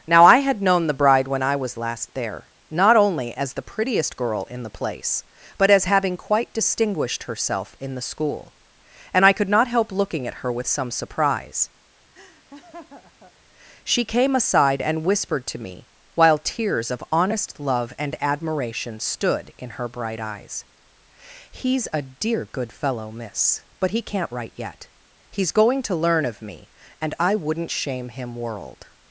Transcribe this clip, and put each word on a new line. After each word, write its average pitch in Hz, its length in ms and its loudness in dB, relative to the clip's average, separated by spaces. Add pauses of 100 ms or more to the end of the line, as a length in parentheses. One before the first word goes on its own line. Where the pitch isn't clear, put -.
Now, 170 180 10
I 214 140 10
had 269 220 0
known 180 260 4
the 147 80 2
bride 135 320 6
when 135 160 0
I 139 120 2
was 135 220 -4
last 117 380 -6
there, 113 360 -6 (180)
not 190 260 4
only 180 400 2
as 139 180 -4
the 135 80 -6
prettiest 214 560 -2
girl 107 320 -2
in 123 140 -8
the 113 60 -8
place, - 540 -6 (340)
but 196 120 4
as 196 160 6
having 185 320 2
quite 214 360 -2
distinguished 202 720 -2
herself 104 560 -6
in 135 160 -8
the 127 60 -6
school, - 540 -6 (580)
and 185 120 6
I 196 80 8
could 190 160 -2
not 214 180 4
help 233 240 0
looking 190 340 -2
at 113 100 -8
her 127 160 -4
with 120 160 -4
some 123 240 -4
surprise. - 760 -2 (2250)
She 240 220 -2
came 262 300 2
aside 139 460 2
and 156 240 -2
whispered 170 420 0
to - 100 -10
me, 98 300 -12 (260)
while 160 240 6
tears 165 540 -4
of - 200 -6
honest 180 480 -2
love 123 380 -2
and 147 240 -4
admiration 143 800 -4
stood - 580 -4
in 120 140 -12
her 123 160 -6
bright 113 320 -6
eyes, 107 460 -10 (840)
"He's 254 420 -4
a 147 120 -4
dear 135 420 -4
good 120 260 -8
fellow, 117 380 -4
miss; - 520 -6 (180)
but 185 100 0
he 226 140 -2
can't 185 280 -4
write 120 240 -8
yet 104 340 -12 (440)
he's 185 200 -2
going 247 280 4
to 185 140 -4
learn 165 300 2
of 117 160 -6
me 104 280 -14 (300)
and 156 180 -4
I 185 160 2
wouldn't 160 380 -4
shame 127 380 -6
him 123 260 -8
world!" 104 540 -8 (220)